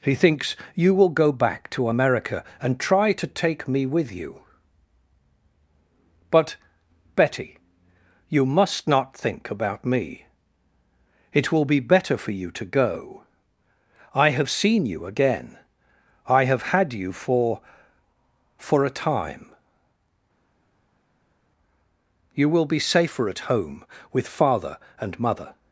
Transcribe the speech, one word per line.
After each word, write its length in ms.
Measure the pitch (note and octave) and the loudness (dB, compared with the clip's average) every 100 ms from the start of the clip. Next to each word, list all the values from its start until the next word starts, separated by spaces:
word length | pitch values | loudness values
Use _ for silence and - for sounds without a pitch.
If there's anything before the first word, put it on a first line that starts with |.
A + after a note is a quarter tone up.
He 140 | - | -2
thinks 400 | C3+ F3 D3+ - - - | 4 4 4 -6 -10 -10
you 220 | - F3+ | 2 4
will 140 | F#3+ F#3 | 6 4
go 220 | D3+ D3+ | 6 2
back 380 | B2+ A#2+ F#2 - | 4 0 0 -10
to 180 | - A#2 | -4 0
America 560 | A#2 C3 A#2+ - F#2+ - - | 2 2 2 -2 -8 -8 -6
and 180 | B2+ B2+ | -4 -4
try 320 | - F#3+ G#3+ | 0 2 2
to 160 | F#3+ C3+ | -2 -6
take 400 | - E3 D#3 - | -4 -4 -4 -4
me 180 | C3+ C3 | -2 0
with 260 | E3 C3 | -2 -4
you. 300 | F#2 D2+ - _ _ _ _ _ _ _ _ _ _ _ _ _ _ _ _ _ _ _ | -8 -12 -14 _ _ _ _ _ _ _ _ _ _ _ _ _ _ _ _ _ _ _
But, 260 | E3 D#3 - _ _ _ _ _ - | 2 2 -10 _ _ _ _ _ 2
Betty, 420 | D3+ - - _ _ _ _ _ _ _ _ | 2 0 -14 _ _ _ _ _ _ _ _
you 160 | D3 C3 | 0 2
must 420 | D#3 G3 - - | 2 2 0 2
not 280 | C#3 C3 - | 0 0 -6
think 340 | A#2+ F2+ - | -6 -6 -10
about 360 | G#2 G#2 G2+ | -6 -4 -4
me. 420 | B2 B2+ D#2 - _ _ _ _ _ _ _ _ _ _ _ | -2 -2 -4 -12 _ _ _ _ _ _ _ _ _ _ _
It 180 | D3 - | -2 0
will 140 | D#3+ | 0
be 140 | C#3+ C#3+ | 2 0
better 380 | A#2 F3+ - B2+ | 4 2 2 -6
for 140 | - | -4
you 200 | G2 F2+ | -8 -8
to 140 | - | -10
go. 580 | F#2+ C#3 A#2 D#2+ - - _ _ _ _ _ _ _ _ - | -4 0 0 -2 -12 -20 _ _ _ _ _ _ _ _ -6
I 180 | C3+ D3+ | 0 2
have 200 | C3+ C#3 | 0 -4
seen 360 | - G#3 A3+ | 0 2 2
you 200 | C3 D#2+ | 0 -6
again. 540 | F2 A2 C3+ F#2 B1 - _ _ _ _ _ _ - | -8 0 0 0 -6 -20 _ _ _ _ _ _ 2
I 180 | C3 | 2
have 280 | C3 C3 - | 4 0 0
had 200 | F#3 F3 | 0 0
you 200 | A2+ F#2 | -4 -8
for 480 | G2 - B2 A#2 G#2 - - _ _ _ _ _ _ _ _ | -8 -2 0 0 -4 -10 -20 _ _ _ _ _ _ _ _
for 280 | - D3 | 0 2
a 60 | C#3 | 2
time. 600 | - D#3+ B2+ D#2 - - _ _ _ _ _ _ _ _ _ _ _ _ _ _ _ _ _ _ _ _ _ _ _ _ _ _ _ _ | -2 -2 -2 -4 -12 -20 _ _ _ _ _ _ _ _ _ _ _ _ _ _ _ _ _ _ _ _ _ _ _ _ _ _ _ _
You 160 | - D3 | -2 2
will 160 | E3+ D3+ | 2 0
be 140 | D#3 | -2
safer 500 | - F3 E3+ - G#2+ | 2 0 0 -2 -4
at 180 | F2+ - | -6 -2
home 380 | A#2+ D#2+ C#2+ - - - | -2 -2 -12 -20 -20 -6
with 160 | C3 - | -4 -4
father 500 | - C#3+ A#2 C#2+ D2 - - | 0 0 0 -4 -14 -20 -10
and 180 | G#2+ E2+ | -10 -4
mother." 360 | A#2 G#2 - - _ | -4 -4 -8 -20 _